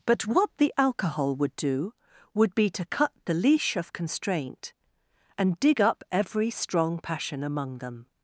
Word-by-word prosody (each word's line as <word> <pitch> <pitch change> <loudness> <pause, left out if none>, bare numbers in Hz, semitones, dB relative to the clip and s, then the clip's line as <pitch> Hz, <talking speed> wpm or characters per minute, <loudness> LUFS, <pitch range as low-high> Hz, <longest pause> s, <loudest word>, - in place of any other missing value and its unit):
But 235 -2 +2
what 375 - +3
the 295 -1 +3
alcohol 165 - +1
would 145 +1 -2
do 145 - -2 0.4
would 215 -3 +3
be 215 -2 +4
to 175 +1 -5
cut 290 +11 0
the 170 - 0
leash 275 - +3
of 170 -1 -5
constraint 165 -4 -4 0.6
and 185 -3 +1
dig 295 -4 +4
up 215 +3 +3
every 215 +4 0
strong 165 -6 -1
passion 155 -4 -5
among 140 -3 -4
them. 125 -1 -11
175 Hz, 160 wpm, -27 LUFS, 145-225 Hz, 0.6 s, be